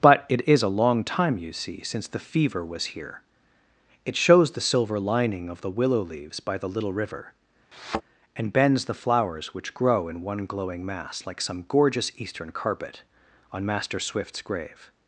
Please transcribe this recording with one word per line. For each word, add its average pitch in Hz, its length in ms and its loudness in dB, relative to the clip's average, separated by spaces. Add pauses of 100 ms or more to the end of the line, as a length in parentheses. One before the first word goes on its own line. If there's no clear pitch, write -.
(But 143 280 8
it 123 180 0
is 143 160 6
a 98 140 0
long 117 260 4
time, 156 340 0
you 82 160 -8
see, - 300 -10
since - 240 -6
the - 120 -8
fever 127 460 0
was 85 320 -8
here.) 76 240 -14 (840)
It 123 120 -6
shows 170 380 8
the - 140 -4
silver 107 320 0
lining 101 480 0
of 87 140 -10
the 98 80 -6
willow 120 320 0
leaves 78 380 -10
by 98 180 -6
the 95 100 -6
little 101 240 -4
river, - 420 -6 (1040)
and 110 160 -4
bends 135 320 4
the - 160 -6
flowers 101 540 -2
which - 200 -10
grow 110 360 2
in 85 120 -8
one 101 240 -4
glowing 92 380 -6
mass, 92 420 -10
like 92 140 -10
some 90 300 -6
gorgeous 135 500 2
Eastern 82 320 -10
carpet, - 520 -6 (500)
on 95 100 -6
Master 101 360 -4
Swift's - 420 -6
grave. - 500 -8 (160)